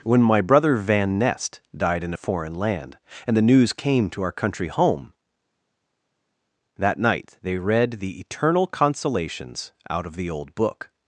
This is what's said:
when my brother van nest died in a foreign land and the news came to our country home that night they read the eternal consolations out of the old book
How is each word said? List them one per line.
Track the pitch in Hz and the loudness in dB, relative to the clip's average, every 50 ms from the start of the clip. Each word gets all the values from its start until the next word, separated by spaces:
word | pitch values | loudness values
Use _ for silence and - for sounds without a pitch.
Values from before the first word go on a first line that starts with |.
| _ | _
when | 113 120 123 120 | 4 4 4 6
my | 113 110 104 | 6 4 4
brother | 95 90 139 147 151 156 135 | 4 6 4 6 6 4 0
van | 110 98 101 107 104 98 98 95 98 | 0 2 2 2 2 2 2 0 0
nest | 120 127 - - - - - - _ _ - | 0 0 -2 -4 -8 -12 -12 -14 _ _ -8
died | 80 92 87 87 87 85 | -4 -2 -2 -2 -2 -4
in | 87 | -6
a | 87 | -8
foreign | - - - 98 85 80 80 82 | -6 -4 -4 -4 -4 -4 -6 -6
land | 87 101 110 101 80 69 67 - _ _ _ - - - | -4 -2 -2 -2 -4 -8 -14 -18 _ _ _ -20 -10 -4
and | - 113 | 0 2
the | 110 110 113 | 4 6 6
news | 131 131 123 104 | 6 6 6 4
came | - - - 139 139 127 107 87 | 0 -4 -2 0 2 2 0 0
to | - 101 | -4 -4
our | 95 87 | -6 -6
country | - - - 104 90 - 95 80 | -4 -4 -4 -4 -4 -4 -8 -6
home | - - 175 160 98 69 64 57 _ _ _ _ _ _ _ _ _ _ _ _ _ _ _ _ _ _ _ _ _ _ _ _ _ _ _ _ _ _ _ _ _ - | 0 0 2 2 0 -2 -8 -18 _ _ _ _ _ _ _ _ _ _ _ _ _ _ _ _ _ _ _ _ _ _ _ _ _ _ _ _ _ _ _ _ _ -2
that | 95 101 85 71 | -2 -2 0 2
night | 110 117 95 - - - _ _ | 0 0 0 0 -6 -14 _ _
they | - 92 92 92 | -6 -4 -4 -2
read | 90 101 110 117 123 123 117 104 | -2 0 2 2 0 0 -2 -8
the | 98 95 - 90 | -10 -10 -10 -12
eternal | 92 _ - - - 156 165 180 185 | -14 _ -8 -2 -2 0 2 0 0
consolations | 185 - - 151 147 143 - - 151 127 92 82 78 - - 67 62 60 - - - _ _ _ - | -2 0 0 0 0 0 -2 -4 -2 -2 -2 -2 -4 -8 -12 -14 -12 -12 -14 -14 -14 _ _ _ -6
out | 78 87 85 | -6 -6 -6
of | 82 80 | -6 -8
the | 90 90 85 | -8 -8 -6
old | 80 76 73 69 _ | -6 -8 -10 -10 _
book | - 110 104 - _ - _ _ _ _ | -2 -2 -2 -2 _ -20 _ _ _ _